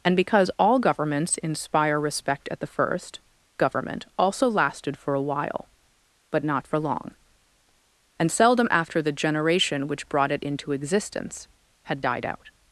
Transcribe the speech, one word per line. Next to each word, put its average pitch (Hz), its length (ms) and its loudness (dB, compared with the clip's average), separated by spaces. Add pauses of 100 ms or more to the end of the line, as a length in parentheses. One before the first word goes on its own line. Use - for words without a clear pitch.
And 180 120 4
because 185 420 4
all 220 220 4
governments 151 600 0
inspire 151 600 0
respect 147 500 -4
at - 100 -6
the - 80 -4
first, - 520 -4 (360)
government - 500 -2 (120)
also 196 300 2
lasted 156 480 0
for - 180 -4
a 139 80 0
while, 143 460 -4 (640)
but 147 140 0
not 147 240 -2
for 156 100 -2
long, 151 360 -4 (1040)
and 165 100 2
seldom 240 400 4
after 165 320 0
the 151 100 0
generation 151 760 0
which 147 200 -8
brought 143 240 0
it 143 120 -4
into 143 280 -4
existence - 760 -4 (360)
had 143 180 -6
died 120 260 -2
out. - 240 -8 (220)